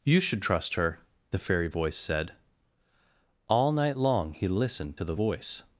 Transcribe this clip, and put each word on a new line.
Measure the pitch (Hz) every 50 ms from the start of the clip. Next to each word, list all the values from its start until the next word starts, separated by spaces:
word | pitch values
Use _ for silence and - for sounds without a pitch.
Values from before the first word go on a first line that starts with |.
| _
"You | 139 156 185
should | 185 - - 104
trust | - - 95 82 - - -
her," | - 85 82 80 - - _ _ _ _ _
the | -
fairy | 95 - - 95 87 85
voice | 82 - 85 80 78 -
said. | - - - 78 78 80 82 - _ _ _ _ _ _ _ _ _ _ _ _ _ _ _ _ _ _ _ _ _ _
All | - 110 120 131 147
night | 151 151 147 147 135
long | 131 131 135 127 104 80 78 78
he | - 104
listened | 92 92 101 127 120 - - 78 76 76
to | - 92
the | 80
voice. | 82 90 107 110 82 64 - - - - - _ _